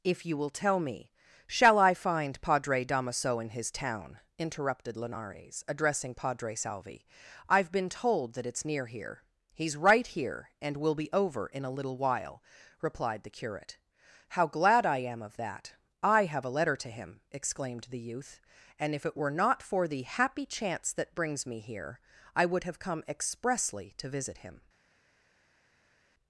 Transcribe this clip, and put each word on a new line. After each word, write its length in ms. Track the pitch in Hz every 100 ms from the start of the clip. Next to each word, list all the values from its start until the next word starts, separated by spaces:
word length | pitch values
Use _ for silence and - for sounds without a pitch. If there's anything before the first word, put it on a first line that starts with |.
If 220 | 185 175
you 100 | 170
will 140 | 147 147
tell 300 | - 202 190
me" 320 | 151 107 - _ _ - -
"Shall 300 | - 240 208
I 160 | 190
find 480 | 180 190 165 143 131
Padre 420 | - 147 139 131
Damaso 540 | 127 135 127 - 135 117
in 120 | 113
his 200 | 117 110
town?" 500 | - 135 110 85 107 _ -
interrupted 580 | 160 - 139 127 123 113
Linares, 680 | 120 117 104 87 90 - -
addressing 480 | 143 151 139 131
Padre 400 | 123 135 123 113
Salvi. 500 | - 113 101 - 60 _ - - - -
"I've 240 | 190 170
been 160 | 190 185
told 460 | - 247 196 120
that 140 | 127 120
it's 180 | -
near 220 | 151 147 120
here." 380 | 117 65 - _ _ _
"He's 240 | - 160 147
right 300 | 185 226 240
here 460 | 175 120 67 - _
and 160 | 147
will 200 | 143 156
be 160 | 151 151
over 320 | 185 196 127
in 200 | 90 135
a 60 | 135
little 260 | 135 135 127
while," 440 | 135 120 78 - _ - - _
replied 400 | 160 - 123 110
the 80 | 104
curate. 480 | - 123 98 - - _ _ - - _
"How 180 | - 165
glad 400 | 151 190 233 196
I 100 | 135
am 240 | 123 117
of 140 | 107
that! 400 | - 113 - - - _ _
I 240 | 190 214
have 200 | 185 147
a 100 | 127
letter 200 | 139 165 139
to 120 | 127
him," 320 | 113 85 107 _
exclaimed 540 | 139 - - 131 120 120
the 80 | 127
youth, 420 | 117 117 - - _ - - _
"and 160 | 151
if 100 | 147
it 100 | 165
were 140 | - 147
not 320 | 151 214 -
for 260 | - 190 170
the 140 | 143
happy 460 | 123 - 262 - 277
chance 460 | - 208 160 -
that 200 | - -
brings 320 | - 160 143
me 140 | 127 113
here, 400 | 107 107 71 - _ - -
I 120 | - 175
would 160 | 180
have 160 | 180 160
come 240 | 185 160 -
expressly 840 | - - - 240 247 - 104 95 -
to 120 | 139
visit 300 | 139 120 -
him." 240 | 104 73 _ _ _ _ _ _ _ _ _ _ _ _ _ _ _ _